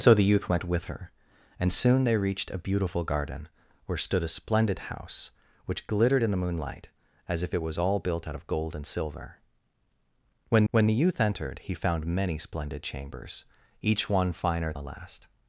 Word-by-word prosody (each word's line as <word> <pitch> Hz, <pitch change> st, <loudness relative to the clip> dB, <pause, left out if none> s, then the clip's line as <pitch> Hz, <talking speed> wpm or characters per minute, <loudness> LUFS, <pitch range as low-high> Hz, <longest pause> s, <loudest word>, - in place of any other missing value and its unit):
So 120 Hz, -3 st, +10 dB
the 100 Hz, 0 st, +5 dB
youth 100 Hz, -, +1 dB
went 90 Hz, 0 st, +1 dB
with 90 Hz, -1 st, -2 dB
her, -, -, -10 dB, 0.5 s
and 90 Hz, 0 st, +2 dB
soon 125 Hz, +7 st, +6 dB
they 115 Hz, -2 st, +4 dB
reached 100 Hz, -1 st, -1 dB
a -, -, -5 dB
beautiful 95 Hz, -2 st, -1 dB
garden, 75 Hz, -3 st, -4 dB, 0.4 s
where -, -, -3 dB
stood 90 Hz, -, +1 dB
a 80 Hz, -, +3 dB
splendid 110 Hz, -3 st, +1 dB
house, -, -, +1 dB, 0.4 s
which -, -, -4 dB
glittered 115 Hz, +5 st, +3 dB
in 115 Hz, -, +2 dB
the 90 Hz, -2 st, -1 dB
moonlight 85 Hz, -4 st, -5 dB, 0.4 s
as 85 Hz, 0 st, 0 dB
if -, -, -5 dB
it 90 Hz, -, 0 dB
was 80 Hz, 0 st, -2 dB
all 95 Hz, +3 st, +2 dB
built 85 Hz, -1 st, -3 dB
out -, -, -6 dB
of -, -, -14 dB
gold 80 Hz, 0 st, -3 dB
and 75 Hz, -1 st, -7 dB
silver. 80 Hz, -3 st, -2 dB, 1.1 s
When 110 Hz, -2 st, +6 dB
when 110 Hz, -2 st, +5 dB
the 110 Hz, -, +4 dB
youth 150 Hz, +1 st, +2 dB
entered 100 Hz, -, -2 dB
he -, -, -6 dB
found 80 Hz, -2 st, -1 dB
many 85 Hz, -1 st, -1 dB
splendid 75 Hz, -1 st, -3 dB
chambers, 70 Hz, 0 st, -6 dB, 0.4 s
each 110 Hz, -1 st, +1 dB
one 90 Hz, -2 st, +2 dB
finer 85 Hz, -2 st, -2 dB
the 70 Hz, -1 st, -9 dB
last. 70 Hz, 0 st, -10 dB
90 Hz, 190 wpm, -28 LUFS, 80-105 Hz, 1.1 s, So